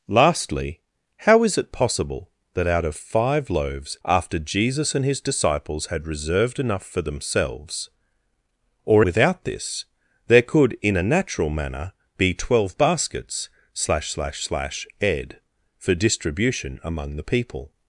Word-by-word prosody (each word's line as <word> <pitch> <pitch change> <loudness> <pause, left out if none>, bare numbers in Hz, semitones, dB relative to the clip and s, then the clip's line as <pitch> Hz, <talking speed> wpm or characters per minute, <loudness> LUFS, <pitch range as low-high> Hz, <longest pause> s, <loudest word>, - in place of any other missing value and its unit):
Lastly, 70 +1 +3 0.4
how 225 +2 +7
is 220 -6 +2
it - - -2
possible 70 -2 -2 0.2
that 90 -1 -1
out 85 -1 +1
of 75 - -4
five 130 +5 0
loaves 70 0 -4
after 90 0 +1
Jesus 115 - 0
and 140 -2 0
his 135 -1 0
disciples 80 - -1
had 80 -1 -6
reserved 80 - -1
enough 105 -8 -2
for - - -4
themselves, 70 -3 -4 0.9
or 110 0 +7
without 90 -4 +3
this, - - -5 0.4
there 120 +1 +9
could 135 -2 +3
in 105 -2 +2
a 85 - +1
natural 170 - +1
manner 75 +4 -6 0.2
be 95 -2 +3
twelve 105 -3 0
baskets - - 0 0.2
slash - - -1
slash - - -5
slash - - -4
ed - - -1 0.4
for 95 - +1
distribution 105 - 0
among 75 -3 -7
the 75 - -9
people? 120 -1 -3
95 Hz, 140 wpm, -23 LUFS, 75-125 Hz, 0.9 s, there